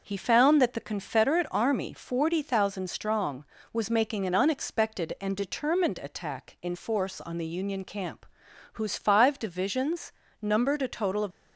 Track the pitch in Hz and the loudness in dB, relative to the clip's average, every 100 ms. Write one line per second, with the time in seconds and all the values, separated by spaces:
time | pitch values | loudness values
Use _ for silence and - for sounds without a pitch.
0 | - 196 - 233 269 302 247 - - 202 | -8 -6 2 6 6 6 4 0 -6 -6
1 | - 220 226 330 - 202 254 240 110 - | 0 2 4 2 0 0 0 0 -2 -8
2 | - 254 311 330 - 226 202 196 185 - | -4 0 2 0 0 0 0 -2 -6 -4
3 | 214 220 165 131 - - - 226 214 226 | -2 0 -2 -4 -14 -20 -8 -6 0 0
4 | 220 208 190 180 294 294 - - 220 - | 0 -2 0 2 2 0 -4 -2 -2 -2
5 | 160 170 196 190 196 - 294 359 339 185 | -6 -4 -4 -4 -6 -4 -2 0 0 -2
6 | 147 - 170 131 - _ 180 175 - 214 | -10 -8 -8 -8 -12 _ -6 -6 -2 -2
7 | 185 - - 170 160 175 196 196 185 208 | -2 -6 -8 -6 -4 -4 -4 -6 -6 -6
8 | 175 - - _ - - - - 214 - | -6 -8 -20 _ -20 -20 -18 -6 -6 -2
9 | - 202 254 269 202 170 190 254 277 339 | 4 6 6 2 -6 -4 -2 0 -2 -2
10 | - _ _ _ 208 214 247 285 262 - | -8 _ _ _ 0 2 2 0 -2 -2
11 | 196 208 202 _ _ | -2 0 -4 _ _